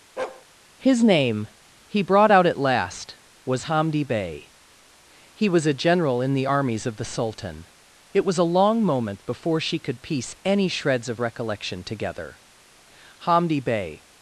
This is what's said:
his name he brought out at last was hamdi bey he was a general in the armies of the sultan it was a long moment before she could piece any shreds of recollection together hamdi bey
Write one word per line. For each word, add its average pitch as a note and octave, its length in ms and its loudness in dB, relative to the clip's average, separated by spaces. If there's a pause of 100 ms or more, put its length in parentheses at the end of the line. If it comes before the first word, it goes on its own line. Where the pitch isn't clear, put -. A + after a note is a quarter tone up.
(800)
his B3+ 220 4
name B2+ 440 2 (380)
he G#3 160 -2
brought G3+ 300 4
out F#3 140 6
at D#3+ 120 0
last B2 600 -2 (260)
was B2+ 220 -2
hamdi D#3 360 0
bey G2 480 -6 (840)
he G#3+ 160 0
was E3+ 160 2
a D3+ 80 2
general D#3 480 2
in C3+ 100 0
the C3+ 140 0
armies C3+ 400 0
of A2+ 100 -4
the B2 80 -8
sultan F#2+ 640 -6 (480)
it E3 100 2
was E3+ 140 0
a E3+ 140 2
long G#3 300 4
moment A#2+ 440 0
before D#3+ 340 -2
she D#3+ 180 -4
could C3 240 -8
piece - 440 -6
any G3 240 2
shreds B2 400 -2
of A2+ 100 -6
recollection A2 640 -6
together F2 600 -10 (800)
hamdi E3+ 380 2
bey G2+ 440 -4 (180)